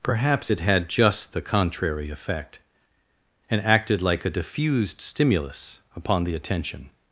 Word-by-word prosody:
Perhaps 130 +1 +1
it 105 -6 +1
had 90 -2 +3
just 105 +1 +3
the - - -4
contrary 85 -6 -1
effect, 75 - -7 0.9
and 110 - +2
acted 110 -2 +4
like 85 -2 +1
a - - 0
diffused 120 - -2
stimulus 95 - 0
upon 85 +1 0
the 85 -1 -3
attention. 80 - -5
100 Hz, 135 wpm, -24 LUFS, 85-110 Hz, 0.9 s, acted